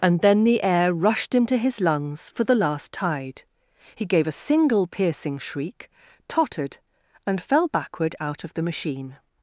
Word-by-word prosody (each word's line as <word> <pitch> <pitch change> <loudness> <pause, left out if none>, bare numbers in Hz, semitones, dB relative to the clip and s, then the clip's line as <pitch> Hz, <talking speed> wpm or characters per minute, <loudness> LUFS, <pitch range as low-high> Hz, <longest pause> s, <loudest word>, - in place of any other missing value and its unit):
And 175 -2 +4
then 205 +1 +6
the 235 0 +4
air 180 -1 +3
rushed 215 +8 +1
into 250 +1 +4
his 245 -1 -1
lungs 150 -4 -1
for 235 - -1
the 255 +3 +4
last 150 -10 -1
tide; 140 -7 -4 0.5
he 220 - -5
gave 170 -4 +2
a 155 - -2
single 280 - +2
piercing 160 -7 -2
shriek, 145 +4 -8 0.4
tottered, 210 - -1 0.5
and 190 -3 -1
fell 310 - +3
backward 160 - -3
out 150 +1 -6
of 165 - -11
the 165 - -3
machine. 140 -5 -5
175 Hz, 165 wpm, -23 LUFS, 150-220 Hz, 0.5 s, then